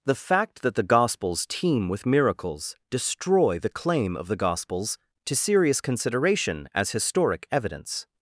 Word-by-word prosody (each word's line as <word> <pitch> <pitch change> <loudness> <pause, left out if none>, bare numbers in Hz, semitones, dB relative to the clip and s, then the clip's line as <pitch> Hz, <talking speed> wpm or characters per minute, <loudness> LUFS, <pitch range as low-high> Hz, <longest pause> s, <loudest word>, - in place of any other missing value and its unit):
The 135 -1 +1
fact 185 +4 0
that 125 - 0
the 115 - +1
Gospels 100 -5 +2
teem 135 - 0
with 100 +6 -6
miracles 130 - +1 0.2
destroy 130 - +2
the - - -3
claim 145 - -1
of 90 - -9
the 110 - -1
Gospels 95 +2 -2 0.3
to 140 - -2
serious 150 -1 +4
consideration 125 - 0
as - - 0
historic - - 0
evidence. - - -4
125 Hz, 145 wpm, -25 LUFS, 95-155 Hz, 0.3 s, serious